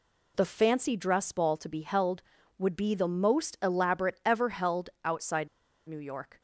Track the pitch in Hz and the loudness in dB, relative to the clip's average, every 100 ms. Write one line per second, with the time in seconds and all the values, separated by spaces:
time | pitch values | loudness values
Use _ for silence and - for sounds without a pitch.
0 | _ _ _ - 185 - 220 254 - 220 | _ _ _ 0 0 4 2 4 0 -2
1 | 180 185 190 - 160 156 160 156 156 196 | 2 0 0 0 0 0 -4 -8 -2 0
2 | 180 180 _ _ _ - 190 170 208 202 | 0 -2 _ _ _ -2 -2 0 -2 0
3 | 175 180 202 285 - - 190 180 180 180 | 0 2 4 2 0 -2 0 2 2 2
4 | 185 - 220 226 240 196 180 175 175 _ | -2 -2 0 2 0 0 -2 -2 -6 _
5 | 160 165 - 160 151 _ _ _ - 151 | -6 -4 -2 -4 -4 _ _ _ -14 -12
6 | 143 135 - - | -10 -10 -12 -18